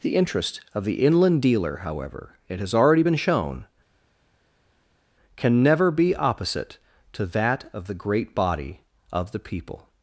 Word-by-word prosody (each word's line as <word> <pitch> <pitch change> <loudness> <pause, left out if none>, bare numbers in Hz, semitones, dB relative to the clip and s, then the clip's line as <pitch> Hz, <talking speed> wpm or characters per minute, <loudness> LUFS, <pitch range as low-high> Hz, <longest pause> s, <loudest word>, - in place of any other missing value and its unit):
The - - -2
interest 185 -1 0
of 105 - -4
the 105 +5 0
inland 170 -1 +5
dealer, 115 -9 +1
however, 75 -5 -10
it 90 0 -7
has 95 -2 -6
already 155 +8 +6
been 165 -1 +3
shown, 70 - -1 1.7
can 120 +1 +3
never 160 +5 +5
be 170 +3 +2
opposite 110 -9 -3 0.3
to 105 - -5
that 115 +8 -1
of 90 - -11
the 100 - -7
great 105 +5 -3
body 85 -7 -3 0.3
of 90 +3 -4
the 110 - -6
people. 90 -4 -12
110 Hz, 150 wpm, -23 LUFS, 90-150 Hz, 1.7 s, already